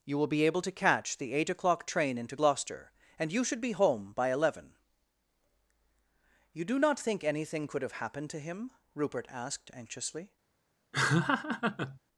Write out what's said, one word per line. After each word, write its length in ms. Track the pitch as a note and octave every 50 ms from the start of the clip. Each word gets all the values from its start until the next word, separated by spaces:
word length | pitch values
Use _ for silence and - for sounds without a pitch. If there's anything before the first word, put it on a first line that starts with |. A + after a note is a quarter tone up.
| _
You 120 | - C#3+
will 100 | C#3+ D3+
be 180 | C3 D3+ D3+ D3+
able 160 | D#3+ D#3+ F3+ F3
to 80 | F#3+
catch 460 | F3+ - G3 F3+ C#3 A2+ - - -
the 160 | - D3 A2+ B2+
eight 160 | D3 D#3 E3
o'clock 360 | F3+ - - F3+ E3+ - -
train 320 | - - F3+ D3+ C3+ B2+
into 180 | A#2+ A#2 A#2 C#3
Gloucester, 580 | C3+ D3+ D3 C#3 - - - - C2+ - - _ _ _ _ _
and 140 | - D#3+ D#3
you 120 | E3+ B3 B3+
should 180 | - D4 A3+
be 100 | A#3+ B3
home 420 | G3+ D#3+ G3+ E3+ C3 G#2+ G2 G2 G#2
by 180 | - B2 C3
eleven." 440 | C3 C#3 D#3+ D3+ - F2+ D2+ - _ _ _ _ _ _ _ _ _ _ _ _ _ _ _ _ _ _ _ _ _ _ _ _ _ _ _ _ _ _ _ _ _ _ _ _ _
"You 120 | D#3 E3+
do 140 | F3 B3 C#4
not 200 | D4 D4+ C#4+ -
think 240 | - A3+ G#3 F#3 D3+
anything 440 | D3+ D3 D3+ D#3 - - D#3 D3+
could 140 | C#3 - C#3
have 120 | B2+ A2+ -
happened 360 | - A#2+ A2 - C#3 D3+ C#3+
to 80 | - D#3
him?" 320 | C#3+ E3 F3 G3 A#3 B3+ _ _ _ _ _
Rupert 320 | D3 D3 C#3 - B2+ A2+ -
asked 400 | C3+ B2+ A#2+ C#3 - - _ - -
anxiously. 580 | B2+ A#2 - - C3 - - - D#3 F#3 - _ _ _ _ _ _ _ _ _ _ _ _ - C3+ C3+ C3+ C#3 E3+ - - C#4 - - D4+ A#3+ - - A3+ - - - C3+ - - _ _ _